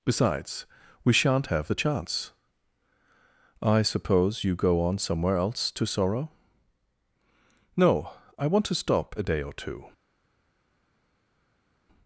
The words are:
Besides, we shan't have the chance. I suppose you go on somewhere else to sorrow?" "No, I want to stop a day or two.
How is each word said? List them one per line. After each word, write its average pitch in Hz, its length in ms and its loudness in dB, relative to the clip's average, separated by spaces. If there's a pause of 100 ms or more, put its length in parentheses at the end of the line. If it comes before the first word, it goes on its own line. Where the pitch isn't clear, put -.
Besides, 101 600 -2 (380)
we 123 100 4
shan't 135 340 2
have 78 220 -2
the - 80 -2
chance. - 580 -6 (1300)
I 107 220 4
suppose 98 640 2
you 92 120 2
go 87 280 2
on 92 160 0
somewhere 90 380 -2
else 98 340 -4
to - 160 -4
sorrow?" 110 420 -2 (1500)
"No, 135 380 2 (240)
I 143 100 -2
want 202 200 2
to 180 80 -2
stop - 420 -2
a 107 60 -4
day 80 180 0
or 69 120 -8
two. - 340 -12 (2250)